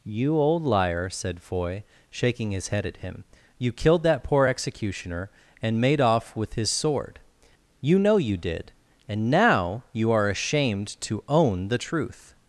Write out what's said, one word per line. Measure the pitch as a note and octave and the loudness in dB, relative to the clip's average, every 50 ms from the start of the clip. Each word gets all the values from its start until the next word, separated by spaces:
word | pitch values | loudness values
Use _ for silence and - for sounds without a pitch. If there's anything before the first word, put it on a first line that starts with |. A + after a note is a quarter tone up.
| _ | _
"You | A2 G#2+ A2 B2+ C#3+ D#3+ D#3 | -6 -4 -2 0 0 2 2
old | C#3+ D3 E3 E3+ D#3+ | 4 2 2 2 2
liar," | C#3 G#2+ G2 F#2 F2+ E2+ E2+ F2+ F#2 | 2 2 2 2 2 0 -2 -4 -6
said | - - - F#2+ F2 F2 | -6 -6 -6 -6 -6 -8
Foy | - - F#2 F2+ F2 F2 F2+ G#2 - _ _ _ _ _ | -10 -6 -4 -4 -2 -4 -6 -8 -12 _ _ _ _ _
shaking | - - - B2 A#2+ - A#2 G#2 | -6 -2 -2 -2 0 -2 -4 -4
his | G2 F#2 - - | -4 -4 -4 -4
head | G2+ G#2 G2 | -4 -4 -4
at | F2+ - | -4 -10
him, | - - F#2 F2 - - _ - _ _ _ _ | -10 -12 -12 -12 -12 -16 _ -20 _ _ _ _
"you | _ B2 A#2+ | _ -4 -4
killed | A2 - - D#3 E3 F3 D#3+ | -4 2 4 4 4 4 4
that | E3 D#3 B2 - | 0 0 0 -2
poor | - D3 C#3 C3+ | 0 2 2 2
executioner | B2+ B2+ - - C#3 - - - G2+ F#2 - - F2+ F2 E2+ F#2+ G2 _ _ _ _ _ _ | 2 0 -2 -6 -8 -8 -6 -6 -6 -6 -6 -8 -8 -6 -6 -8 -8 _ _ _ _ _ _
and | - A2 A2+ A2+ | -4 -2 0 2
made | A#2+ C3 D3+ D3 | 2 2 4 4
off | C3+ A2+ A2+ A#2 - - - | 4 4 4 2 0 -4 -6
with | A2 G#2+ - - | -6 -6 -4 -2
his | - A2 G2+ | -4 -2 -2
sword. | - - - D#3 C#3+ A2+ - - - - - _ _ _ - _ _ _ _ _ _ _ | -2 0 -2 0 -2 -2 -4 -6 -12 -20 -20 _ _ _ -20 _ _ _ _ _ _ _
You | - C#3+ F3 G3 | 2 2 4 4
know | G3 G#3 A3 | 6 4 4
you | G3+ D3+ G#2+ G2 F2+ | 4 2 0 -2 -2
did, | E2+ F2+ E2 F2+ - - - _ _ _ _ _ _ | -2 -4 -6 -6 -8 -14 -20 _ _ _ _ _ _
and | - G#2 G#2+ A2 A#2 | -6 -4 -2 0 2
now | C#3+ F3 A3+ A#3+ E3 G#2+ F2 E2+ G2 B2 - _ - | 4 4 4 4 4 2 2 -2 -4 -6 -10 _ -2
you | A2+ A2 A2+ | 0 2 2
are | A2+ G#2+ G2+ G2+ | 4 4 2 2
ashamed | G2 - - - - D3 C#3+ A#2+ G2+ G2 G#2 G#2 - _ | 0 -2 -4 -2 0 0 2 0 0 -2 -4 -8 -8 _
to | - - A2+ G2+ - - | -6 -6 -6 -6 -2 2
own | C#3+ E3 E3 A#2+ F#2+ F2+ F#2 G2 | 2 4 4 4 2 0 -2 -2
the | B2 | -2
truth." | A#2 - - - D#3+ A2+ - - - - - _ _ _ | -2 -2 -4 -4 -4 -4 -4 -8 -16 -20 -20 _ _ _